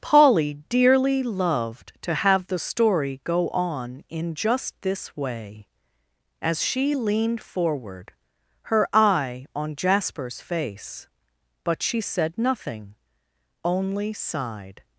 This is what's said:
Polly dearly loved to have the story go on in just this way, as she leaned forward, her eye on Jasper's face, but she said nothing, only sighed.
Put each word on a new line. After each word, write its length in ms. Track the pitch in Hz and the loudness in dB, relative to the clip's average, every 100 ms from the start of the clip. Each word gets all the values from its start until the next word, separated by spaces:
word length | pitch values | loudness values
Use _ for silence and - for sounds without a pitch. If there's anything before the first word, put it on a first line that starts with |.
Polly 540 | - 294 294 196 147 147 - | 6 8 8 6 0 -6 -2
dearly 560 | 247 247 262 269 269 | 4 6 6 4 0
loved 680 | 247 190 180 139 113 120 - _ | -2 0 2 2 0 -6 -18 _
to 140 | - | -4
have 320 | 156 196 190 180 | 0 2 2 0
the 120 | 180 | -6
story 640 | - - 226 180 139 135 | -4 2 2 4 0 -4
go 260 | - 175 170 | -2 0 0
on 540 | - 180 143 123 127 - | 0 -2 -4 -6 -10 -10
in 260 | 165 170 | -6 -4
just 380 | 156 214 254 - _ | -2 -2 -2 -4 _
this 340 | 190 190 - | -4 -4 -8
way, 520 | - 135 117 104 107 - _ _ _ _ _ _ _ | -6 -4 -4 -10 -14 -20 _ _ _ _ _ _ _
as 220 | 160 165 | -2 -2
she 320 | - 254 277 | -2 0 0
leaned 480 | 285 220 214 226 233 | 0 0 0 0 -2
forward, 720 | - 185 170 147 110 92 - _ _ _ _ _ | -4 -2 0 0 -6 -10 -14 _ _ _ _ _
her 240 | - 220 - | -2 0 4
eye 520 | 214 214 170 131 123 131 | 4 4 4 0 -6 -8
on 220 | 147 151 147 | -6 -6 -2
Jasper's 640 | 185 202 - - 127 - | 2 2 0 -8 -8 -10
face, 680 | - 170 131 98 - - - _ _ _ _ _ | -6 -4 -2 -6 -14 -16 -20 _ _ _ _ _
but 180 | - 165 | -2 -2
she 180 | - 233 | -2 -2
said 380 | - - 160 170 | -2 -2 -2 0
nothing, 580 | 247 254 - 110 101 - _ _ _ _ _ _ | -2 -2 -6 -8 -12 -20 _ _ _ _ _ _
only 500 | 175 185 190 196 208 | -2 0 0 -2 -4
sighed. 680 | 214 - 151 123 107 95 98 _ | -6 -6 -4 -4 -6 -12 -16 _